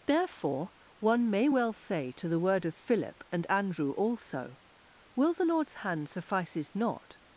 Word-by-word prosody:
Therefore 330 +5 0 0.3
one 230 +2 +4
may 215 +7 +4
well 245 -5 +4
say 155 -11 -4
to 170 - -6
the 165 0 +2
word 190 0 +3
of 165 - -3
Philip 235 -5 -1
and 175 -1 -1
Andrew 185 -8 +1
also, 225 +8 -2 0.6
Will 305 +7 +4
the 360 +1 +1
Lord's 325 -3 +2
Hand 165 -7 -3
suffices 175 -4 -3
not? 230 +3 -3
200 Hz, 155 wpm, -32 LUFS, 170-240 Hz, 0.6 s, one